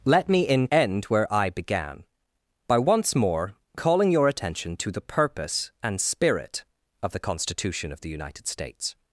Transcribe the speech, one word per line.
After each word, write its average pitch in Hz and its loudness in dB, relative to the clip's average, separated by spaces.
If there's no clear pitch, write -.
Let 156 4
me 185 4
in 131 2
end 104 2
where 107 2
I 104 2
began 85 -6
by 120 4
once 208 2
more 92 0
calling 185 2
your 147 4
attention 85 -4
to - -4
the 101 -6
purpose - -4
and 101 -2
spirit - -2
of 98 -4
the - -6
Constitution 87 -4
of - -12
the 80 -10
United 76 -10
States. - -8